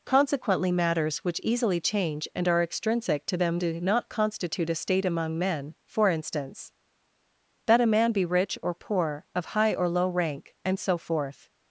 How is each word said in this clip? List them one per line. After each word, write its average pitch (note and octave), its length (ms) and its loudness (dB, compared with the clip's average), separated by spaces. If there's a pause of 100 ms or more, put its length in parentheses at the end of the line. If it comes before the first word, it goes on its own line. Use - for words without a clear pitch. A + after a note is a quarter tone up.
Consequently A#3 640 2
matters E3+ 480 2
which F3 240 -2
easily A3 360 0
change E3 540 -2
and F3 140 0
are E3+ 160 4
extrinsic F3+ 640 -2
to F3 100 -2
them E3+ 220 0
do E3+ 200 -2
not G3 300 0
constitute F3+ 600 -2
a E3 60 0
state F#3+ 300 0
among E3 320 -2
men, E3 380 -4 (100)
for G#3+ 240 2
instance D#3 640 -6 (920)
that A#3 120 6
a B3 60 4
man A3+ 260 4
be G3 140 0
rich F3+ 360 0
or F3 120 -2
poor, D#3+ 600 -2
of F3 120 -4
high G#3+ 280 0
or F3+ 140 0
low F3+ 220 2
rank, E3+ 460 -4 (100)
and F#3 140 0
so F3+ 180 0
forth. D3 520 -4 (200)